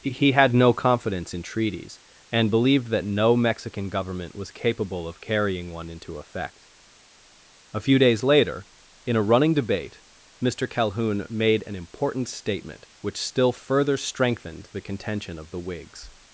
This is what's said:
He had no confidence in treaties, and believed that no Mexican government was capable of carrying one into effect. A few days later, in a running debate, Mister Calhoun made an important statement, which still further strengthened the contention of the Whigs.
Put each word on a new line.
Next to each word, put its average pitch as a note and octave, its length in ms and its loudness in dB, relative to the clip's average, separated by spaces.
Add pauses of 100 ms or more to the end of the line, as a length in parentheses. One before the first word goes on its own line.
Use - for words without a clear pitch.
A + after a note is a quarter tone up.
He C#3 300 2
had C3 240 4
no B2 180 8
confidence A2 580 0
in F2 120 -8
treaties, G#2 560 -6 (320)
and A2+ 180 2
believed A#2+ 380 4
that G#2+ 180 -2
no G#2+ 320 4
Mexican A2+ 520 -2
government F2+ 460 -6
was G2 140 -10
capable F#2+ 580 -4
of E2 140 -12
carrying G2 500 -2
one E2 200 -10
into E2 260 -12
effect. - 500 -12 (1040)
A G#2+ 60 -4
few C3+ 200 4
days B2 240 4
later, B2+ 420 2 (400)
in A#2+ 100 -2
a A2+ 60 4
running B2 320 4
debate, G2+ 480 -2 (380)
Mister B2 260 -2
Calhoun G#2+ 640 -2
made A2 380 2
an G2+ 100 -10
important B2 540 -6
statement, - 560 -8 (160)
which G2+ 160 -6
still B2+ 340 0
further C#3 460 -2
strengthened G2+ 760 -4
the G2+ 80 -8
contention G2 580 -8
of D#2+ 120 -16
the F2+ 100 -8
Whigs. F2 500 -12 (240)